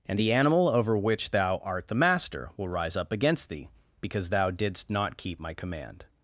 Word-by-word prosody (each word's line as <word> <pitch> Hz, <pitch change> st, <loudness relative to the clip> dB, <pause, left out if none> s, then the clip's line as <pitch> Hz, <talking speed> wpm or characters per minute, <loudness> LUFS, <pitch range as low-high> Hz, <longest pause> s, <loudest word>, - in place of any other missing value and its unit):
And 95 Hz, -, -3 dB
the 110 Hz, +2 st, +3 dB
animal 150 Hz, +8 st, +5 dB
over 115 Hz, -5 st, +2 dB
which 110 Hz, +2 st, 0 dB
thou 95 Hz, -3 st, +1 dB
art 90 Hz, -1 st, -5 dB
the 110 Hz, -, -5 dB
master 180 Hz, +7 st, +3 dB
will 100 Hz, -3 st, -6 dB
rise 85 Hz, -2 st, -3 dB
up -, -, -4 dB
against 145 Hz, +9 st, +2 dB
thee, 75 Hz, -5 st, -11 dB, 0.3 s
because 100 Hz, -5 st, -4 dB
thou 95 Hz, -2 st, +2 dB
didst 95 Hz, +1 st, -3 dB
not 105 Hz, -1 st, -2 dB
keep 85 Hz, -3 st, -9 dB
my 80 Hz, 0 st, -9 dB
command." 85 Hz, -7 st, -11 dB
100 Hz, 200 wpm, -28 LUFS, 90-110 Hz, 0.3 s, animal